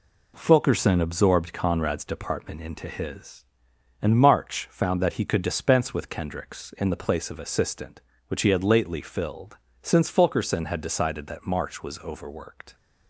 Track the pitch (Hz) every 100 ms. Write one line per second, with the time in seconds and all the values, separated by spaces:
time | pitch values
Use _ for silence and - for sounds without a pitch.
0 | _ _ _ - - 156 - 120 107 90
1 | 82 85 98 90 82 - 87 82 78 73
2 | - 82 - 78 - 80 80 78 87 -
3 | 78 69 - - _ _ _ _ _ _
4 | 107 113 143 101 - - - - 95 90
5 | 90 - 104 101 92 - - 131 - 85
6 | - - 78 71 - - - - 98 90
7 | - 85 - 78 76 - 87 - 71 -
8 | _ _ _ - 107 92 95 113 107 80
9 | - - 80 76 98 - _ _ - 170
10 | 165 - 175 127 - 87 80 85 80 -
11 | 78 76 73 - - 92 76 - 73 76
12 | 82 78 73 76 - _ - - _ _